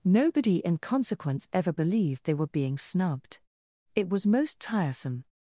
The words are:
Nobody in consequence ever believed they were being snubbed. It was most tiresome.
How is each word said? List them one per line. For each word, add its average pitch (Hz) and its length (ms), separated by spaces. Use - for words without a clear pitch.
Nobody 226 600
in 170 140
consequence 202 720
ever 185 180
believed 165 520
they 160 100
were 151 160
being 139 260
snubbed. 160 640
It 196 160
was 196 160
most 247 340
tiresome. 135 680